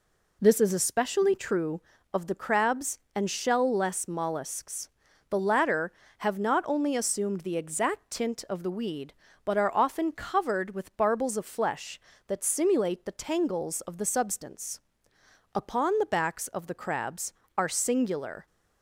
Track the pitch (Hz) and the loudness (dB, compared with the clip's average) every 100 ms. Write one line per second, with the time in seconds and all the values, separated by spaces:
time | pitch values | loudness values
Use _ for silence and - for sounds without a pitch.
0 | _ _ _ _ 202 226 208 185 - - | _ _ _ _ 6 6 4 2 0 0
1 | 254 - 392 370 - 185 160 165 _ _ | 0 2 2 2 0 -2 0 -6 _ _
2 | _ 190 170 180 - 214 226 262 277 - | _ -6 -4 -6 2 4 4 0 -4 -8
3 | _ 202 202 - 247 247 254 208 190 185 | _ -4 -2 -2 2 4 4 2 0 -2
4 | - 170 165 156 - - - - - _ | -6 -4 -2 -4 -6 -10 -10 -12 -12 _
5 | _ _ _ 202 190 226 311 160 175 _ | _ _ _ 0 4 4 4 2 0 _
6 | - _ 208 196 208 302 - 294 294 254 | -20 _ -2 0 2 2 2 0 2 0
7 | 220 - 202 190 185 170 160 160 240 415 | 0 -2 -2 -2 -2 -4 -4 0 0 0
8 | _ - 233 233 - 180 180 190 226 151 | _ -4 -4 -4 -6 -4 -4 -4 -4 -6
9 | 139 _ _ _ - 208 202 - 269 - | -10 _ _ _ 0 2 2 4 2 2
10 | 330 - - 381 330 190 190 196 - - | -2 -2 0 0 2 -2 -2 -6 -10 0
11 | 214 226 262 214 - - 196 - - - | 2 2 0 -2 -6 0 0 0 -10 -16
12 | _ - - 196 - - 359 330 185 180 | _ -20 -6 -2 -2 2 4 4 2 -2
13 | - - - 330 330 180 160 - - 175 | -8 -10 -2 0 2 0 -4 -6 -8 -4
14 | 208 247 220 - 151 - - - _ _ | -2 0 -2 -4 -10 -12 -12 -12 _ _
15 | _ _ _ _ _ 196 - 233 311 427 | _ _ _ _ _ -6 -2 0 2 2
16 | 415 180 160 - - 185 170 175 - 143 | 2 0 0 -4 -8 -8 -8 -8 -4 -2
17 | 113 170 - _ _ - 180 - - 254 | -4 -6 -10 _ _ -2 0 0 0 2
18 | 226 160 123 - - _ _ _ | 2 -2 -6 -12 -16 _ _ _